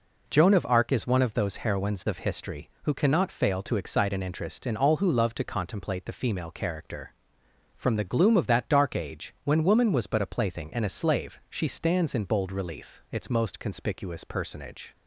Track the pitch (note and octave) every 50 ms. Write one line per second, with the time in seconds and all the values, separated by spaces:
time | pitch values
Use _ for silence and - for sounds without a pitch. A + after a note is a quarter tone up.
0 | _ _ _ _ _ _ - D3 D#3+ F#3+ G#3 F3 - - B2 A#2 A#2 - C3+ A2
1 | - B2 B2 B2+ C3 A#2 - B2 G#2 G2+ - - - A#2 G2+ G2 F#2+ G#2 G#2 F#2+
2 | - G#2+ F#2+ - - G#2 - - - - D#2+ D2 D#2 _ _ _ - D3+ C#3 -
3 | - C3+ C#3 E3+ F#3+ - - - - G#2 F#2 F#2 - - A#2+ G2+ - - - B2+
4 | G2+ G2+ G2 F#2+ F#2+ F2+ F2 - F2 E2 - - - B2+ A2 G2+ C3+ D3 D#3+ D3
5 | F#3+ F#3 C#3 A#2 A2+ A#2 - - - - - G#2 F2+ - - G2+ - - F#2+ F#2
6 | - - - - - B2 G2+ F#2 E2+ E2 - - A2 F2+ D#2+ D#2 - _ - D2
7 | - - _ _ _ _ _ _ _ _ _ _ _ _ _ - - B2+ A2+ G#2
8 | G2+ F2+ B2 B2+ F3 A3 A#3 F#3+ A#2 G#2+ A#2 A#2 - _ D3 C#3+ C#3+ - - F2
9 | D#2+ C#2+ - D2+ - - _ _ _ C#3+ D3+ D#3+ D#3 F3 G#3+ A#3 B3 A3 F3 B2+
10 | - - - G#2+ G2+ - - - A2+ F#2+ - E2+ D2+ D#2 - A#2 A2 F#2+ - -
11 | - E3 C#3+ F#2+ D2+ - - - _ _ - - E3+ D3 - - - E3 F3 F#3
12 | F3 - - A#2+ G2+ - A2+ G2+ F#2+ F2+ F#2+ G2 F#2 F2 D#2 B1+ - - - -
13 | - _ - A2+ - - A#2+ A#2 A2+ - - - - A2+ F#2 - _ G#2+ F#2 -
14 | - F2+ E2+ D#2+ - _ - G2+ E2+ - - D2+ D2 - - - - - _ _
15 | _